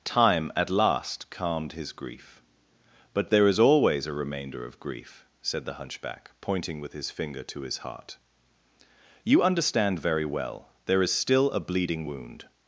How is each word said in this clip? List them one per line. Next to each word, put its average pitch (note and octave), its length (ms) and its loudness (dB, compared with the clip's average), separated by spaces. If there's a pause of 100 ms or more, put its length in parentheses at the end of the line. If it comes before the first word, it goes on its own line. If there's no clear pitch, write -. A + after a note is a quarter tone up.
Time F#2 520 4
at F2+ 140 0
last F#2+ 600 0
calmed D#2+ 440 -4
his D2+ 180 -10
grief, - 500 -14 (720)
but G2 160 0
there G#2 180 8
is G2 120 4
always A2 480 6
a D2+ 60 -6
remainder C#2 520 -6
of B1 140 -14
grief," B1 460 -12 (160)
said D2 240 -6
the C#2 100 -8
hunchback, - 560 -12 (100)
pointing F2 380 -4
with D2 140 -10
his D2 180 -10
finger C#2+ 320 -8
to - 180 -10
his C2 180 -8
heart; - 380 -12 (1040)
"you C3 180 6
understand A#2+ 580 2
very D#2+ 260 0
well, C2 440 -6 (160)
there F#2+ 160 2
is F2+ 120 0
still C3+ 380 2
a G2+ 80 -2
bleeding E2 480 -2
wound. B1 400 -10 (240)